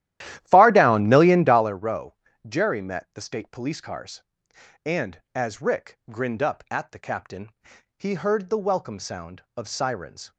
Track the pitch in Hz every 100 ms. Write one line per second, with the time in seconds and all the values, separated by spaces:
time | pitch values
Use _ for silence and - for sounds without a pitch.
0 | _ _ - - _ 185 226 202 139 107
1 | 104 135 170 180 135 120 110 95 110 95
2 | 64 _ _ _ 113 127 208 120 95 90
3 | _ - - 117 - - 127 160 - 73
4 | - - _ _ _ _ - _ 151 170
5 | 107 87 _ 131 117 104 170 - - _
6 | - 110 127 110 143 - - 127 - -
7 | - 101 _ 92 107 _ _ - _ _
8 | 196 190 202 214 185 220 190 185 - 101
9 | - 95 85 90 _ - 110 - 131 110
10 | 73 55 -